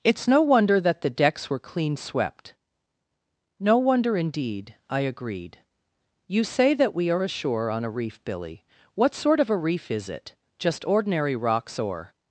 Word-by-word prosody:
It's 230 +1 +2
no 275 +4 +7
wonder 220 -10 +5
that 170 -2 +1
the 145 - 0
decks 145 +4 +1
were 140 -2 -2
clean 155 -1 -4
swept." 140 - -5 1.0
"No 210 +4 +5
wonder, 245 -4 +2
indeed," 120 - -5
I 135 +1 -1
agreed. 115 - -7 0.7
"You 215 +5 +1
say 260 +5 +3
that 275 -7 +2
we 175 0 0
are 175 +2 +1
ashore 115 -11 -2
on 110 +1 -3
a 115 - -4
reef, 110 -1 -7
Billy. 85 -2 -9 0.3
What 245 +7 +3
sort 310 +1 +2
of 290 - +3
a 215 - +3
reef 170 -1 -3
is 105 -3 -5
it; - - -11 0.2
just 170 -4 -2
ordinary 180 -8 +1
rocks, 115 -1 -2
or 95 -6 -6
160 Hz, 170 wpm, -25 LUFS, -, 1.0 s, no